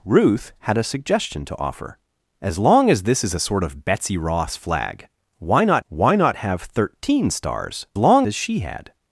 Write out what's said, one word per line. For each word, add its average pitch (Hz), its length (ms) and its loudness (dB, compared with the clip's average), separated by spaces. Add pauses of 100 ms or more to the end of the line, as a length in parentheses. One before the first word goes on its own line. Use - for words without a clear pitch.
Ruth 104 480 2 (100)
had 107 160 -2
a 113 60 0
suggestion 139 600 -4
to - 120 -10
offer. - 400 -8 (440)
"As 90 180 -4
long 226 300 6
as 113 140 2
this 123 200 0
is 98 100 -4
a 87 60 -4
sort 98 240 -2
of 73 220 -8
Betsy 95 320 -2
Ross 80 380 -2
flag, 60 520 -6 (320)
why 117 240 2
not 180 260 2
why 104 260 2
not 156 240 2
have 95 260 -2
thirteen - 680 -2
stars, - 560 -8 (120)
long 226 300 4
as 110 100 -4
she 220 260 -4
had?" - 320 -10 (180)